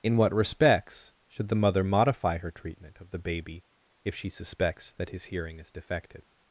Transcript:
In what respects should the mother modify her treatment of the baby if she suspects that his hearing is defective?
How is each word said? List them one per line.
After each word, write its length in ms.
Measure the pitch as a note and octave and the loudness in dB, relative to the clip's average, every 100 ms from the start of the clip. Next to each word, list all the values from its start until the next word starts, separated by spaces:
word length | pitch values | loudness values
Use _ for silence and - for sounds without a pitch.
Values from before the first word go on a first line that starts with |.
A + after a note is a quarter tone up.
In 140 | A2+ A2+ | 4 4
what 160 | G#2+ | 4
respects 800 | G#2 G#2+ - D3+ G2+ - - - _ _ | 4 0 4 6 6 0 -20 -20 _ _
should 220 | - G2+ | -10 -2
the 60 | |
mother 280 | G#2+ G#2 F#2+ | 2 4 4
modify 560 | F#2+ G2 B2 B2 F2 E2+ | 2 4 2 2 -2 -2
her 100 | E2+ | -8
treatment 480 | - - - - - | -10 -14 -12 -20 -20
of 120 | F#2 | -12
the 80 | F2 | -8
baby 460 | F2 E2+ E2+ E2+ _ _ _ _ | -6 -6 -8 -16 _ _ _ _
if 120 | G2+ | -8
she 140 | - F#2+ | -6 -10
suspects 640 | - - - F2 - - | -10 -12 -2 -2 -2 -16
that 180 | - F#2 | -10 -10
his 140 | F#2 | -10
hearing 340 | - F#2 E2 D#2+ | -8 -8 -8 -12
is 100 | D#2+ | -16
defective? 560 | F2 - F2 - - _ _ _ | -18 -6 -6 -6 -20 _ _ _